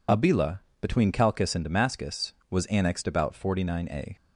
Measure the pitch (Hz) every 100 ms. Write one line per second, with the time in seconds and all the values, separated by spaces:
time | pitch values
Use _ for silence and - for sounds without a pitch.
0 | - 110 165 127 73 92 _ _ - 127
1 | 101 - 110 - 95 87 78 90 120 -
2 | 71 - - _ _ 92 87 104 87 87
3 | - 82 76 - 95 95 90 85 85 71
4 | - - _